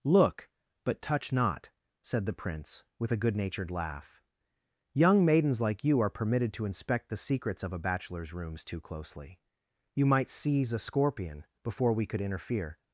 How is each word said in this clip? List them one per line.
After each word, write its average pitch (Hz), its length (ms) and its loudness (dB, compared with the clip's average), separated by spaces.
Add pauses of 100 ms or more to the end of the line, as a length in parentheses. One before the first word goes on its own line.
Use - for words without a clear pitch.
"Look, 147 460 4 (340)
but - 180 -2
touch - 300 -2
not," 123 380 0 (320)
said 110 240 -2
the 98 80 -2
prince, 78 500 -8 (140)
with 117 140 -2
a 117 60 0
good 107 180 0
natured 98 360 -4
laugh; 80 500 -6 (720)
"young 185 300 6
maidens 151 380 4
like 107 220 0
you 143 160 4
are 107 100 4
permitted 117 440 0
to 110 120 -4
inspect 113 440 -4
the 107 80 -4
secrets 120 460 -2
of 90 80 -4
a 90 80 -4
bachelor's 87 540 -4
rooms 82 320 -8
too 85 160 -8
closely. 78 580 -12 (540)
You 139 120 2
might 135 240 4
seize 139 420 0
a 113 80 -2
scorpion 98 640 -2 (200)
before 120 280 0
we 110 140 0
could 98 160 -4
interfere. 98 580 -6 (140)